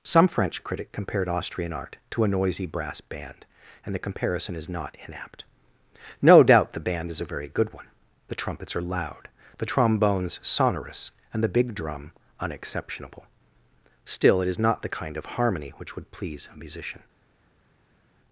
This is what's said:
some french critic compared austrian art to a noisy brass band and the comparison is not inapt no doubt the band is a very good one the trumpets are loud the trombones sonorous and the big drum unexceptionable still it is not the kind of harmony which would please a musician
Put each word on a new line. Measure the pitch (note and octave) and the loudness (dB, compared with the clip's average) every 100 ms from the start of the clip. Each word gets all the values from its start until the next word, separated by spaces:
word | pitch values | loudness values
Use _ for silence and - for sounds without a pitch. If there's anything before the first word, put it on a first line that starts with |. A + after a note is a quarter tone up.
some | - E3+ F3+ | 4 4 4
french | - F2+ - | 2 -2 -2
critic | - F2+ G#2 | -6 -8 -6
compared | - G2 G#2 F2 | -8 -4 -4 -2
austrian | F2 - - E2+ | -2 -4 -6 -6
art | D2+ - - _ | -6 -10 -16 _
to | - | 0
a | G#2+ | 2
noisy | F#2+ F#2+ F2 | 2 0 -2
brass | F2+ E2+ D#2 - | -6 -6 -8 -10
band | _ D2+ C#2 - - _ - - | _ -12 -12 -16 -20 _ -20 -14
and | - | -6
the | F#2+ | -6
comparison | - - A2 F2 - | -6 -2 -2 -2 -4
is | E2+ D#2 | -6 -6
not | F2 C#2+ - - | -6 -8 -12 -16
inapt | D2 C#2 - - _ _ _ _ - - - | -14 -14 -18 -20 _ _ _ _ -20 -20 4
no | C#3+ F3 | 10 10
doubt | B2 A#2 - | 12 8 6
the | - | -4
band | E2+ E2+ E2+ | -4 -4 -6
is | D#2+ | -6
a | |
very | F2 D2+ D2 | -6 -6 -4
good | D#2 - | 0 0
one | - - _ _ _ - | -2 -20 _ _ _ -10
the | |
trumpets | - - D#2+ - | -6 -6 -8 -6
are | F2 | -4
loud | F2 F2+ D2+ D2+ - _ - - | -2 -4 -4 -10 -20 _ -20 -8
the | A2 | -2
trombones | - A#2 A2 G#2 G2 F2+ - | 2 4 4 4 2 -2 -4
sonorous | - - C3 F2 - - - _ _ | -2 2 2 2 -6 -12 -14 _ _
and | A2 | -2
the | G#2+ | 0
big | G#2 B2 | 2 0
drum | G2+ D#2+ D2 C#2+ _ _ - | -2 -6 -8 -12 _ _ -8
unexceptionable | F2 D2 - E2 - - C2+ - - _ _ _ _ _ _ _ | -8 -8 -6 -8 -8 -14 -14 -16 -20 _ _ _ _ _ _ _
still | - - C3 F#2+ | -10 4 6 6
it | F#2 | 2
is | F2+ | 2
not | A2+ - | 0 0
the | G2 | -4
kind | - D#2+ D2+ | -6 -6 -8
of | - - | -8 -2
harmony | A#2+ E2+ C#2 - | 0 0 -8 -12
which | - | -12
would | - - | -12 -14
please | - F2+ D2 - | -10 -8 -8 -12
a | D2+ | -16
musician | D#2+ E2 - - _ _ _ _ _ _ _ _ _ _ _ _ _ | -14 -12 -12 -14 _ _ _ _ _ _ _ _ _ _ _ _ _